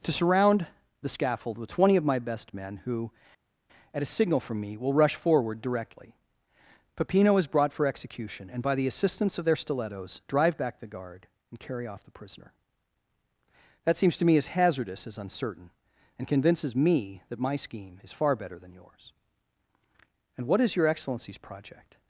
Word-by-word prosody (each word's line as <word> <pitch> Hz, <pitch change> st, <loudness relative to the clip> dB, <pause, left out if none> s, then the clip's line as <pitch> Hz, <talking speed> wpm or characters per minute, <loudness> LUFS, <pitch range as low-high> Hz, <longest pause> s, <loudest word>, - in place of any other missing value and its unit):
"To -, -, -2 dB
surround 185 Hz, +4 st, +5 dB, 0.4 s
the -, -, -5 dB
scaffold 115 Hz, -1 st, -3 dB
with 115 Hz, -1 st, -10 dB
twenty 195 Hz, +2 st, +5 dB
of 175 Hz, -5 st, +2 dB
my 135 Hz, -3 st, +3 dB
best 115 Hz, -2 st, -7 dB
men, 95 Hz, 0 st, -10 dB
who, 115 Hz, -2 st, -4 dB, 0.8 s
at 145 Hz, -, -4 dB
a -, -, -1 dB
signal 170 Hz, -, +2 dB
from 115 Hz, -3 st, -6 dB
me, 105 Hz, 0 st, -8 dB
will 130 Hz, +5 st, -2 dB
rush 155 Hz, 0 st, +5 dB
forward 125 Hz, -10 st, +2 dB
directly 125 Hz, -2 st, -6 dB, 0.8 s
Peppino 200 Hz, +1 st, +4 dB
is 190 Hz, -4 st, +3 dB
brought 145 Hz, -1 st, +2 dB
for 150 Hz, -, 0 dB
execution, 115 Hz, -7 st, -7 dB
and, 125 Hz, -1 st, -6 dB
by 140 Hz, +1 st, +1 dB
the 135 Hz, 0 st, 0 dB
assistance 195 Hz, -, -1 dB
of 175 Hz, -, -4 dB
their 160 Hz, -1 st, +4 dB
stilettos, 105 Hz, -12 st, -6 dB
drive 160 Hz, +4 st, +3 dB
back 125 Hz, -, -5 dB
the 115 Hz, -, -13 dB
guard, 90 Hz, -2 st, -15 dB, 0.2 s
and 120 Hz, -, -16 dB
carry 125 Hz, -2 st, -8 dB
off 100 Hz, -4 st, -12 dB
the -, -, -26 dB
prisoner." -, -, -18 dB, 1.3 s
"That 165 Hz, 0 st, +2 dB
seems 180 Hz, -2 st, +4 dB
to -, -, -2 dB
me 165 Hz, -2 st, +7 dB
as 150 Hz, +5 st, -3 dB
hazardous 130 Hz, -, +1 dB
as 110 Hz, -1 st, -10 dB
uncertain, 95 Hz, -3 st, -8 dB, 0.5 s
and 130 Hz, -, -7 dB
convinces 150 Hz, -1 st, +2 dB
me 130 Hz, -, +1 dB
that 120 Hz, -, -9 dB
my 130 Hz, +3 st, -1 dB
scheme 100 Hz, -8 st, -10 dB
is -, -, -9 dB
far 145 Hz, -2 st, +2 dB
better 100 Hz, -7 st, -11 dB
than 90 Hz, +1 st, -21 dB
yours." 90 Hz, -1 st, -23 dB, 1.3 s
"And 125 Hz, 0 st, -7 dB
what 215 Hz, -, +4 dB
is 235 Hz, -, +2 dB
your 165 Hz, -3 st, +4 dB
excellency's 130 Hz, -9 st, -3 dB
project?" -, -, -18 dB
130 Hz, 180 wpm, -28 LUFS, 110-160 Hz, 1.3 s, me